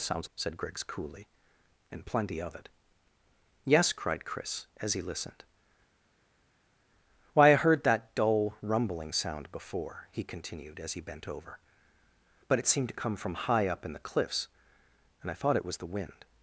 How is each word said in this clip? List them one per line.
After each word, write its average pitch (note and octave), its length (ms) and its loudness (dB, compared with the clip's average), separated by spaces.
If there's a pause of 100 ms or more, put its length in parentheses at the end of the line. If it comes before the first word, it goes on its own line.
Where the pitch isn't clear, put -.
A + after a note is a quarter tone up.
"Sounds," E2 340 -4
said E2 220 -4
Griggs - 260 -6
coolly, - 440 -8 (640)
"and - 140 -12
plenty G2+ 340 -2
of E2 140 -6
it." - 160 -16 (960)
"Yes," D3+ 260 6
cried - 340 -4
Chris, - 420 -8 (100)
as G#2+ 160 -2
he F#2+ 80 -2
listened. - 420 -8 (1900)
"Why, D3 180 10
I C#3+ 60 10
heard D#3 260 4
that A2+ 320 2
dull, G#2+ 460 4
rumbling G#2 500 0
sound D#2 400 -4
before," - 600 -8
he A2 120 -6
continued, D#2+ 560 -12
as E2 140 -8
he F2 80 -8
bent - 260 -12
over, - 320 -10 (880)
"but B2+ 100 4
it A#2 100 0
seemed C3 200 2
to - 140 -8
come G#2+ 160 0
from F#2 160 -4
high G#2+ 340 2
up F2 180 -2
in D#2+ 60 -6
the D2 80 -10
cliffs, - 480 -2 (760)
and - 80 -6
I E2 40 -6
thought C#3 240 0
it F2 80 0
was F2 140 -6
the F2 140 -8
wind." G2 320 -8 (180)